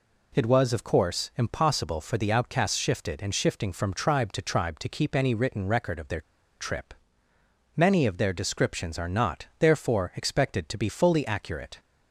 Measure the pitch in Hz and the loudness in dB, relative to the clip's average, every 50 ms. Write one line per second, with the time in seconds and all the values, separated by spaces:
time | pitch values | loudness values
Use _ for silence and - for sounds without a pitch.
0 | _ _ _ _ _ _ - 143 120 113 131 131 135 120 120 - - - - 127 | _ _ _ _ _ _ -2 0 2 4 4 4 4 4 0 -4 0 2 4 4
1 | 98 87 - - - - _ - 120 - - - 160 156 131 - 113 - 82 78 | 4 2 -2 -6 -8 -6 _ -2 -2 -2 0 0 2 2 2 0 -2 -4 -4 -6
2 | - - - 107 113 101 107 120 117 _ - 131 110 95 - - - - 131 - | -4 -4 -2 -2 0 2 2 0 0 _ 0 0 0 0 0 -2 0 0 -2 -2
3 | _ 104 76 73 98 98 98 - - 170 - _ 117 98 85 - 110 98 90 - | _ -8 -6 -4 -6 -4 -4 0 0 0 0 _ -6 -6 -2 -2 -2 -2 -2 -2
4 | - 160 147 135 120 98 - - - - - 110 87 85 80 _ - - - - | 0 2 2 2 0 -2 -4 -8 -8 -2 0 0 0 0 -6 _ -10 -10 -2 -2
5 | 151 143 - 139 135 131 117 104 127 131 - 110 95 95 110 117 - - 85 80 | -2 0 0 0 0 0 0 0 -2 -2 -2 -4 -2 0 0 0 0 -4 -8 -8
6 | 76 - 87 80 - _ _ _ _ _ _ _ - - - - - _ - _ | -6 -8 -8 -8 -8 _ _ _ _ _ _ _ -8 -6 -6 -6 -8 _ -20 _
7 | _ _ _ _ _ _ _ _ _ _ _ _ _ _ _ 151 165 190 196 180 | _ _ _ _ _ _ _ _ _ _ _ _ _ _ _ 4 4 6 6 4
8 | 143 107 87 92 113 95 92 - 98 - - - 139 - - - - 85 80 - | 4 2 2 0 0 0 0 -2 -4 -6 0 0 0 0 0 -6 -8 -6 -6 -6
9 | 85 85 92 110 120 90 117 _ - _ _ _ 160 160 156 - - - 120 101 | -4 -2 0 0 0 0 -2 _ -14 _ _ _ 4 4 4 4 2 0 0 0
10 | 90 90 - - - - - 151 135 - - 104 82 _ - 104 113 101 - - | 0 -2 -6 -6 -8 -2 0 0 -2 0 -2 -6 -6 _ -6 -4 -4 -4 0 2
11 | 175 175 170 156 127 110 107 95 - - 87 71 - - - - _ _ _ _ | 2 4 4 2 0 -2 -4 -6 -4 -8 -8 -8 -10 -12 -16 -20 _ _ _ _
12 | _ _ | _ _